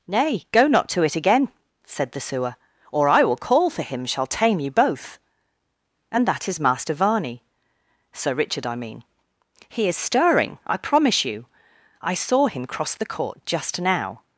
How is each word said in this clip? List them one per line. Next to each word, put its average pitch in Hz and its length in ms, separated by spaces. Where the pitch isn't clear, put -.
"Nay, 226 440
go 254 160
not 254 220
to - 140
it - 120
again," 226 340
said - 260
the 143 80
sewer, 127 360
"or 147 160
I 143 160
will 127 140
call 320 320
for 165 140
him 127 220
shall 131 220
tame 214 320
you 139 120
both, 208 480
and 240 160
that 165 220
is 175 100
Master 135 340
Varney 165 500
Sir - 200
Richard, 131 320
I 120 100
mean. 117 280
He 220 180
is 175 100
stirring, 233 680
I 185 120
promise 285 480
you; 117 200
I 180 140
saw 262 320
him 131 180
cross - 300
the - 100
court - 400
just - 340
now." 151 420